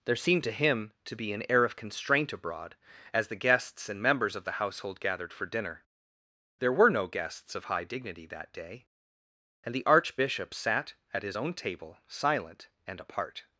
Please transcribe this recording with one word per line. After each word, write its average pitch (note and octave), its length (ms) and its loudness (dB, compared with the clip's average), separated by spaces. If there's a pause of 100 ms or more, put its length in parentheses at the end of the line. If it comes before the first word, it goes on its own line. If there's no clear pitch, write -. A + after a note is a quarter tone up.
There A#2+ 100 2
seemed E3+ 300 2
to A2+ 60 -2
him A2+ 420 0 (120)
to - 100 -10
be A2 160 -6
an G#2 180 -6
air B2 140 6
of A#2 120 0
constraint C#3 580 -2
abroad E2+ 420 -8 (380)
as A2+ 140 2
the A2+ 80 -8
guests B2 520 2
and G2+ 140 -6
members A#2 340 2
of F#2+ 100 -8
the - 140 -4
household G2+ 400 -4
gathered F2+ 340 -4
for - 120 -6
dinner. F#2 380 -6 (760)
There B2+ 140 4
were G#3 160 8
no G#2+ 180 2
guests - 480 -8
of F#2+ 100 -4
high F2 180 -2
dignity F2+ 440 -10
that D#2+ 260 -12
day, F2+ 320 -12 (800)
and B2 100 -6
the B2+ 120 -2
Archbishop C3+ 680 4
sat A#2 400 -2 (180)
at - 100 -2
his G2+ 160 -4
own D3 180 -2
table E2+ 440 -8 (100)
silent A#2 600 -2 (180)
and F#2 140 -10
apart. - 460 -6 (140)